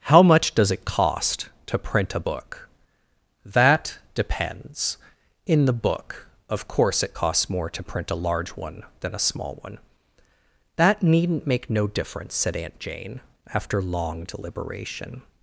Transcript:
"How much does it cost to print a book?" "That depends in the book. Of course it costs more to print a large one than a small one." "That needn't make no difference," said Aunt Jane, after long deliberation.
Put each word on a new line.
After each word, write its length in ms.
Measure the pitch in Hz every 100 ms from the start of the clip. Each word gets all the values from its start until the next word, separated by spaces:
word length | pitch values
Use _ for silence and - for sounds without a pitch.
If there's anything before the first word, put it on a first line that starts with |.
"How 160 | - 156
much 320 | 185 160 -
does 160 | - 98
it 140 | 95
cost 640 | - - 85 - - - - _ -
to 100 | -
print 380 | - 107 95
a 40 | 95
book?" 500 | 85 69 - - - _ _ _ _ _ _ _
"That 540 | 101 120 131 156 - - _
depends 840 | - - - - 95 - - - - - _ _ _
in 200 | - 156
the 80 | 135
book. 540 | 120 101 82 - - - _ _
Of 180 | 107 -
course 360 | - 107 -
it 100 | -
costs 380 | - 82 80 -
more 200 | 92 85
to 140 | -
print 260 | - - 85
a 60 |
large 360 | 87 87 85 82
one 320 | - 80 - - _
than 120 | 90
a 60 | 101
small 400 | - - 82 -
one." 180 | - 104 _ _ _ _ _ _ _ _ _ -
"That 260 | 175 208
needn't 420 | 170 165 175 160
make 240 | 143 123 -
no 180 | 107 104
difference," 480 | 95 80 82 87
said 220 | - 90 87
Aunt 220 | 85 -
Jane, 420 | 87 80 98 123 - _ -
after 280 | 107 - 101
long 440 | 92 87 82 82
deliberation. 1000 | 85 - 90 - - 95 107 - - 123 - _